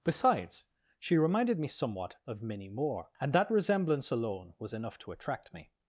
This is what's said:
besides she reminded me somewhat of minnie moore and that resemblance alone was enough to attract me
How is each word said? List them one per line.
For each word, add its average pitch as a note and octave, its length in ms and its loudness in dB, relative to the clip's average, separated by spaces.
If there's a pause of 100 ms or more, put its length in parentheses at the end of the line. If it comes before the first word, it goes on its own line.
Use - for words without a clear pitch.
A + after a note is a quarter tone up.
besides E3 600 2 (320)
she - 200 2
reminded G3+ 420 4
me D3 80 -2
somewhat G2 480 -4 (100)
of G#2+ 160 -8
minnie G2+ 280 -6
moore A2+ 400 -4 (100)
and C#3 140 0
that G3+ 180 4
resemblance F3+ 600 2
alone G2 460 -2
was A2 160 -6
enough A2 260 -6
to F#2+ 120 -10
attract - 420 -8
me E2+ 180 -16 (160)